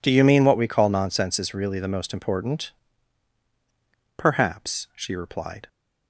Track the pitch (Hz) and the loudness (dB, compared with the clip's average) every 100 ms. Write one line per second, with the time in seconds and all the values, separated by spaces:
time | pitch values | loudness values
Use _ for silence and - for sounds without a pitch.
0 | - 131 135 143 135 113 117 - 104 98 | 2 6 6 6 6 4 0 2 2 2
1 | 95 - 92 - 92 98 101 95 95 98 | -2 -4 -4 -4 -8 -6 -6 -4 -4 -6
2 | - 95 - 95 110 151 - _ _ _ | -6 -8 -4 -4 -4 -8 -10 _ _ _
3 | _ _ _ _ _ _ _ _ _ _ | _ _ _ _ _ _ _ _ _ _
4 | _ - 160 143 104 - - - - - | _ 0 0 2 -2 -2 -12 -12 -12 -16
5 | - 90 85 - 80 92 - _ _ _ | -10 -8 -8 -10 -12 -14 -20 _ _ _